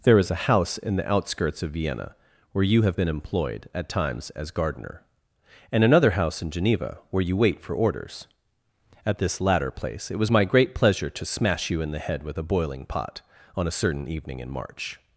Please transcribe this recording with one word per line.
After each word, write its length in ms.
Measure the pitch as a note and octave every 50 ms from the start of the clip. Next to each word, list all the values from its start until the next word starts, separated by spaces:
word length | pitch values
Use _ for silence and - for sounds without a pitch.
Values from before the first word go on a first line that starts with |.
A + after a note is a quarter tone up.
| -
"There 160 | B2+ A2+ G2+
is 120 | F2+ -
a 180 | F2+ - - -
house 300 | A#2+ G2+ F2+ - - -
in 160 | - G#2 G2
the 120 | F#2 -
outskirts 540 | - G2+ G2 - - - - E2 D#2 - -
of 140 | F2+ D#2 D2
Vienna 400 | E2 D#2+ D2+ B1+ G#1+ G1+ - - _ _ _ _ _ _ _ _
where 100 | G2 G2
you 180 | G2 A2 A2+
have 160 | A2 G2 E2+
been 140 | - F#2 E2
employed 600 | D#2 D2 - - - F2+ D#2 B1+ A1 G#1 - - -
at 160 | F2+ E2+ -
times 400 | - G2 D#2+ C#2 A#1+ A#1 - -
as 200 | - - D2+ D#2+
gardener, 540 | - - D#2+ D#2 C#2+ B1 G1+ G1+ - - _ _ _ _ _ _ _ _ _ _ - - - _ -
and 100 | A2 A2
another 280 | A2+ C#3+ F3 D#3 A2+
house 300 | E2+ G2 F2 D#2 - -
in 100 | - D#2+
Geneva 480 | D#2 F2 F2+ A2+ A2+ F2 - - D#2+ - _ _
where 120 | - F#2+ F#2
you 120 | E2+ F#2
wait 240 | G2 A#2 G#2 D#2 -
for 160 | - - D#2
orders. 520 | B1 - G#2 C2+ A1+ G1+ - - - - _ _ _ _ _ _ _ _ _ _ _ _ _ - _ _
At 120 | G#2 G2+
this 240 | - G2 F2 - -
latter 300 | F#2 F#2+ F#2 E2 C2+ C2
place 380 | - - - C2 A1+ - - -
it 100 | - G#2
was 120 | A2 G#2+
my 140 | A#2 G#2+ G2+
great 320 | F#2 - B2+ C3 - -
pleasure 340 | - B2+ G#2+ F#2+ - - C#2+
to 160 | _ - E2
smash 460 | - - - - G2+ F2 - - -
you 100 | F2+ D#2+
in 80 | D#2+ D#2
the 160 | D2+ D2+ -
head 160 | - E2 C#2+
with 160 | C#2 D2 C#2+
a 120 | E2 D#2+ E2
boiling 360 | G2+ F2+ E2 D2 C2+ C2+ C2
pot 360 | - - D#2 G#1 - _ - _ _ _ - - _ -
on 100 | F#2+ F2
a 120 | E2 -
certain 280 | - - F#2 D2 C#2+ C#2
evening 320 | C#2 E2 D2+ - - C2
in 120 | B1+ B1 B1+
March." 500 | C2+ C2 - - - - - - - - _ _ _